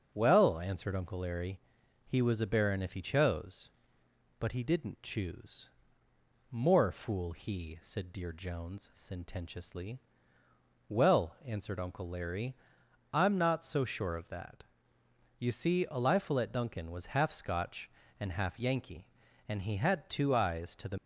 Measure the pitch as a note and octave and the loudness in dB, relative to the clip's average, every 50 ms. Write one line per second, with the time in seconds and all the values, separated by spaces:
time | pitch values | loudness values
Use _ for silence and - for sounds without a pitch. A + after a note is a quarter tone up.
0 | _ _ _ G#2 A2 B2+ E3+ G#3+ G3+ C3+ E2 E2 F2 F#2+ G2 - - G#2 F#2+ F#2 | _ _ _ 2 6 6 8 8 8 6 4 0 -2 -4 -4 -2 -2 -2 -2 -2
1 | F2+ - - F2+ F#2 F2+ F2 F2 F2 F#2 G2 - _ _ _ _ _ _ _ _ | -4 -4 -4 -4 -4 -2 -2 -2 -2 -4 -6 -8 _ _ _ _ _ _ _ _
2 | _ - - B2+ B2 A#2+ A#2 G#2+ A2+ G2 - A2 G#2 G2+ G2 F#2+ F#2 F2+ - G2 | _ -2 0 2 4 4 2 2 0 2 4 4 4 4 2 0 -2 -4 -4 -6
3 | E2+ - - C#3 D3+ B2+ F2 D#2 - F#2 - - - - _ _ _ _ _ _ | -6 0 4 4 4 4 4 0 -4 -8 -12 -14 -16 -16 _ _ _ _ _ _
4 | _ _ _ _ _ _ _ _ A#2 G#2+ A2+ B2+ A#2+ B2 E3 E3+ C#3+ G2+ F#2 _ | _ _ _ _ _ _ _ _ -4 -2 -2 -2 0 0 0 0 -2 -8 -10 _
5 | - - - A2+ F#2+ E2+ - - - - - - - - _ _ _ _ _ _ | -10 -6 -4 -4 -4 -4 -6 -10 -14 -14 -14 -14 -14 -16 _ _ _ _ _ _
6 | _ _ _ _ _ _ _ _ _ _ B2+ A2+ A#2+ E3 F#3+ E3+ A#2 F#2 - - | _ _ _ _ _ _ _ _ _ _ -6 0 4 6 8 8 6 4 0 -4
7 | - - G#2 F#2 F2 E2+ E2 - - - G2+ F2+ E2 D#2+ D#2+ D#2+ - - - G#2+ | -4 -2 -2 -2 -2 -4 -6 -8 -6 -6 -4 -4 -6 -8 -10 -12 -12 -6 -6 -6
8 | F#2 F2+ F2+ G2 F2 E2+ D#2+ E2 F#2+ F2+ F2 E2+ E2+ E2+ F#2+ G2 - - _ - | -6 -4 -6 -6 -6 -6 -6 -6 -6 -6 -6 -4 -6 -8 -8 -10 -12 -16 _ -16
9 | - - G2 F2+ E2+ - - F#2+ E2+ D#2+ - F2+ F2 - - F2 F2+ G#2 B2 B2+ | -12 -10 -8 -8 -8 -6 -6 -8 -8 -6 -10 -10 -10 -8 -8 -8 -8 -8 -10 -12
10 | _ _ _ _ _ _ _ _ _ _ _ _ _ _ _ _ _ _ G#2 A2 | _ _ _ _ _ _ _ _ _ _ _ _ _ _ _ _ _ _ 4 6
11 | C#3 F#3 F3+ A#2 E2+ E2 - - - C3 A2 G2+ - - G2 F#2 F2+ F#2 - - | 8 8 8 6 4 2 -8 -14 -8 -4 -4 -4 -2 -4 -4 -2 -4 -6 -4 -6
12 | F#2 F2 F2 F2 F2 E2+ F2 G2 A#2 C3 C3 _ - _ _ _ _ _ _ _ | -6 -6 -4 -4 -2 -2 -2 -2 -4 -4 -6 _ -20 _ _ _ _ _ _ _
13 | _ _ - D3 F3 G3+ G3+ F#3 E3+ E3+ E3 D#3 - - - D3 C3 - - - | _ _ 0 2 2 4 4 2 2 2 2 0 -4 -2 0 0 0 0 -2 -2
14 | G#2 F2+ E2+ E2 E2+ _ F2+ F2 - - - _ - _ _ _ _ _ _ _ | -2 -2 -2 -4 -6 _ -10 -10 -10 -12 -16 _ -20 _ _ _ _ _ _ _
15 | _ _ _ _ _ _ _ _ B2 A#2+ A2+ - - E3+ F3+ F3+ F3+ - D3 B2+ | _ _ _ _ _ _ _ _ -2 -2 -2 0 0 2 2 2 0 0 -2 0
16 | A#2+ C3 E3+ G3 - - D3+ B2+ A2+ G2 - B2 A#2+ A2+ - F#2 D#2+ D#2+ E2+ F2+ | 2 4 4 4 2 2 2 2 2 2 0 -2 -2 -2 -4 -6 -6 -6 -8 -8
17 | - - - C3+ D3+ D#3 - - - - F2+ E2+ F2 - - - - - _ - | -8 -2 0 2 2 2 0 -6 -4 -2 0 0 0 -2 -6 -14 -16 -16 _ -20
18 | - - _ _ G#2 G2 E2 G#2+ G2 F2+ - - A#2 B2+ C3+ B2 - - F2 - | -20 -20 _ _ -6 -4 -2 -2 -2 -2 -2 -2 -2 0 0 0 -4 -6 -14 -16
19 | - _ _ _ _ _ _ _ _ - G#2+ G2+ F2+ G#2+ G#2 F#2+ A#2+ F3 G3 D3+ | -16 _ _ _ _ _ _ _ _ -6 -4 -4 -2 -2 -2 2 2 2 2 0
20 | - - - - C#3+ C#3 C3+ A#2 G#2 F2 E2+ E2 E2+ - - - - G2 - F#2+ | -4 -8 -2 0 2 4 4 4 4 2 0 -2 -6 -8 -10 -10 -8 -6 -6 -6
21 | _ | _